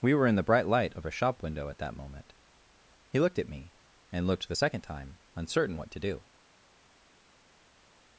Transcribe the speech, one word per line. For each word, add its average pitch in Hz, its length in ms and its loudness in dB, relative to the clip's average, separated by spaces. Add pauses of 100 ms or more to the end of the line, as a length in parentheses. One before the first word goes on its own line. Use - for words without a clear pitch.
We 131 140 6
were 139 100 6
in 113 100 6
the 98 80 4
bright 110 240 4
light 107 280 2
of 80 100 -10
a 80 60 -4
shop - 320 -2
window 76 260 -6
at 69 80 -12
that 64 180 -8
moment. 69 380 -14 (720)
He 131 120 0
looked 180 180 2
at - 100 -2
me, 76 260 -14 (380)
and 90 140 0
looked 92 240 0
the 85 60 -2
second 120 280 0
time, 69 360 -12 (180)
uncertain 90 420 -2
what 76 180 -8
to - 60 -10
do. 90 260 -4 (1900)